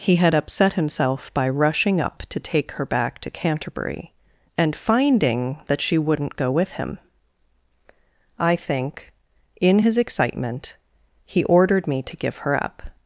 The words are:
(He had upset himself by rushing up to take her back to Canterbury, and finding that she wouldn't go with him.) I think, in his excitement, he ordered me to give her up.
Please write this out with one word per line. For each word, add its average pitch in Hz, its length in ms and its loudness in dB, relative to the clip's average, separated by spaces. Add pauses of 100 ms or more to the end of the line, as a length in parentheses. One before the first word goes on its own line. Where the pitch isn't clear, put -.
(He 180 140 4
had 170 180 4
upset 190 400 2
himself 147 580 -2
by 131 160 0
rushing 151 540 0
up - 300 -4
to 151 100 -6
take - 320 -2
her 143 140 -6
back 123 340 -2
to - 100 -8
Canterbury, - 840 -4 (420)
and 156 180 2
finding 160 920 2
that 143 160 0
she - 160 0
wouldn't 147 400 -2
go 127 120 0
with 165 300 0
him.) - 200 -8 (1400)
I 175 180 2
think, 139 560 -6 (480)
in 185 200 6
his 220 200 2
excitement, 127 760 -4 (480)
he - 200 0
ordered 185 420 4
me 135 160 -2
to - 140 -12
give - 280 -6
her 143 180 0
up. - 200 -10 (240)